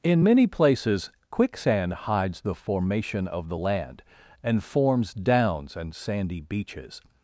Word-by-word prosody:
In 170 +1 +5
many 240 +4 +7
places 125 - +2 0.2
quicksand 105 - +1
hides 95 -2 -2
the - - -4
formation 100 0 -2
of 85 -1 -7
the 85 - -5
land, 85 -6 -4 0.4
and 115 -2 +1
forms 130 -4 +1
downs 100 - +1
and 80 -1 -9
sandy 95 -4 -5
beaches. 100 +7 -9
100 Hz, 135 wpm, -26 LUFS, 90-125 Hz, 0.4 s, many